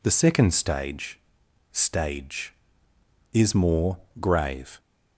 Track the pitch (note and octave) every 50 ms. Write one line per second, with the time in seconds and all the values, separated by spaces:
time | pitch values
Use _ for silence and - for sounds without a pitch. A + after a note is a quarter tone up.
0 | - A2 - - - E3 E3 - A#2+ F#2 E2+ - - - D2+ C#2 C#2 C#2+ C#2+ D2
1 | - - - _ _ _ _ _ _ _ _ _ _ _ - - - - - E2+
2 | D#2 D2 C#2+ C#2+ C2+ C2+ - - - - _ _ _ _ _ _ _ _ _ _
3 | _ _ _ _ _ _ - A2+ A2 G#2 - G2+ F2+ F2 E2 D#2+ E2+ F#2 F#2 -
4 | - _ _ - - F#2 F2 E2 D2+ C#2 C2+ C2 C2+ - - - _ _ _ _
5 | _ _ _